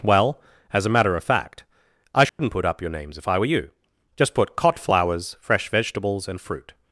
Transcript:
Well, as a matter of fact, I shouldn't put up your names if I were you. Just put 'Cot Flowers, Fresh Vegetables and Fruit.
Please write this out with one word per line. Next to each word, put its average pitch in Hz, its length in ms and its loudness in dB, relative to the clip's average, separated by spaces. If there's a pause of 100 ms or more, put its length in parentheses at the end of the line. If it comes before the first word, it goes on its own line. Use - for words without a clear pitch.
Well, 104 380 4 (320)
as 101 140 0
a 107 60 2
matter 107 220 4
of 85 80 -6
fact, - 400 -4 (520)
I 135 80 6
shouldn't 139 320 0
put 92 100 -2
up 85 160 -2
your 85 100 -8
names 76 280 -10
if 78 100 -8
I 92 100 2
were 101 60 2
you. 113 260 -2 (460)
Just - 200 0
put 104 200 0
'Cot - 220 2
Flowers, 87 640 0
Fresh - 300 -2
Vegetables 101 580 -4
and 92 120 -10
Fruit. - 340 -12 (180)